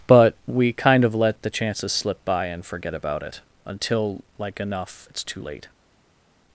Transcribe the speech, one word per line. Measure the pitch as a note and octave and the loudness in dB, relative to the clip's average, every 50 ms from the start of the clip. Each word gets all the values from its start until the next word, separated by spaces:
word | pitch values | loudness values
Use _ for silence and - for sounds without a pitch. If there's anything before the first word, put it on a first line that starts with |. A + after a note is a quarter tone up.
| - | 8
But | - B2+ A#2+ A#2 A2 - _ _ | 8 8 8 8 6 4 _ _
we | - A#2+ B2+ B2 A#2+ A2+ | -4 0 2 2 2 0
kind | - - C#3+ C3 B2+ B2 | 2 4 4 6 6 4
of | A2+ A2 | 4 2
let | A2 A2+ A2 G#2+ _ | 2 2 0 0 _
the | - G#2+ | -8 -6
chances | - - A2+ A2 G#2 - - G2 | -4 -2 -4 -4 -4 -4 -6 -4
slip | - - - G#2 F#2 _ _ | -4 -4 -4 -4 -6 _ _
by | F#2+ F#2 F2+ F#2 | -2 -2 -2 -2
and | F2 F2 F2 F2 | -4 -8 -10 -10
forget | - - F2 F2 E2+ D#2+ | -10 -12 -8 -8 -8 -8
about | D#2 - D2 D2 D#2 C#2+ | -6 -6 -6 -6 -6 -8
it | D2 - - _ _ _ _ _ | -10 -14 -16 _ _ _ _ _
until | - G2 G2+ - - A#2 A2 G#2+ G#2 F#2+ - - _ _ - | -14 -8 -8 -4 -2 0 0 0 -2 -4 -8 -14 _ _ -10
like | G#2 G2+ F#2+ - | -10 -10 -8 -8
enough | G2+ G2+ G2+ F#2 F2+ - - - - | -6 -6 -4 -6 -6 -10 -14 -20 -20
it's | - - - | -16 -14 -12
too | - - - F#2+ | -12 -10 -12 -12
late." | - D2 D2 - - - _ _ _ _ _ _ _ _ _ _ _ _ _ _ _ _ | -10 -12 -12 -12 -16 -20 _ _ _ _ _ _ _ _ _ _ _ _ _ _ _ _